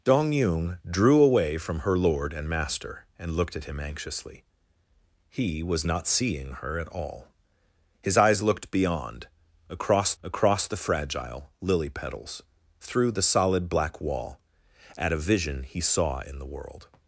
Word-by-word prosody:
Dong 145 +4 +4
Yung 90 - 0
drew 120 +12 +6
away 120 - +5
from 85 -1 -5
her 95 -2 +1
lord 75 -5 +1
and 75 -1 -7
master 80 -2 -4
and 85 -2 -6
looked 90 0 -1
at - - -8
him 70 - -9
anxiously. 75 +1 -8 0.9
He 80 - -3
was 85 -1 -2
not 85 -1 -2
seeing 65 -1 +1
her 70 +7 -6
at 80 - -6
all. - - -9 0.7
His 95 - 0
eyes 105 0 +7
looked 105 0 0
beyond, 85 -8 -2 0.4
across 95 -1 +2
across - - +2
the - - -6
fragile, 70 -1 -4
lily 90 -6 0
petals, - - -10 0.4
through 120 +6 0
the 100 -4 -2
solid 95 -1 +4
black - - -1
wall, - - -6 0.6
at 80 -1 -1
a 80 - +1
vision 75 -6 0
he 85 +7 -8
saw 80 - +2
in 70 0 -12
the 65 +1 -12
world. - - -14
85 Hz, 155 wpm, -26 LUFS, 75-95 Hz, 0.9 s, eyes